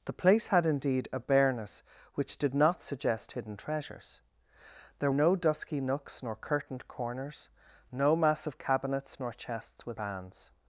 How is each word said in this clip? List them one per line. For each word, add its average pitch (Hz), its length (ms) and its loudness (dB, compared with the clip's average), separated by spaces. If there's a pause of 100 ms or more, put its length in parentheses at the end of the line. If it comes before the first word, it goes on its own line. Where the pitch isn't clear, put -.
The - 80 -6
place 208 340 4
had 175 180 4
indeed 135 480 2
a 131 60 -2
bareness 131 640 2 (320)
which - 220 0
did 135 180 0
not 151 260 4
suggest 123 520 -2
hidden 107 260 -6
treasures; - 640 -8 (800)
there 143 120 2
no 156 240 4
dusky 156 440 0
nooks 135 420 -4
nor 113 140 -4
curtained - 520 -4
corners, 131 600 -8 (420)
no 139 240 4
massive 156 420 2
cabinets - 640 -2
nor 123 120 -4
chests - 540 -10
with 110 140 -8
bands. 98 580 -8 (160)